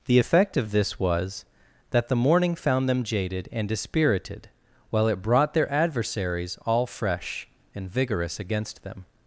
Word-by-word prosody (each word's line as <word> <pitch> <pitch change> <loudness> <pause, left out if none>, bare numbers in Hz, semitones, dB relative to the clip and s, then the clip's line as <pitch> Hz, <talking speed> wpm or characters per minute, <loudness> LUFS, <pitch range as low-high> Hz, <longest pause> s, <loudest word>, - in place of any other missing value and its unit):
The 125 -1 +7
effect 170 +9 +4
of 110 -6 0
this 105 -1 0
was, 95 +1 -1 0.5
that 120 -1 +2
the 130 - +2
morning 170 +8 +4
found 130 -4 +1
them 125 -1 +1
jaded 95 -5 -3
and 110 -3 -3
dispirited, 110 - -1 0.4
while 110 0 +3
it 105 -4 0
brought 125 +8 +3
their 155 -3 +2
adversaries 110 - -1
all 115 +2 +2
fresh 90 -7 -4 0.3
and 95 -2 -8
vigorous 105 -7 -2
against 105 +1 -5
them. 95 -1 -12
110 Hz, 155 wpm, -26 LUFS, 95-130 Hz, 0.5 s, The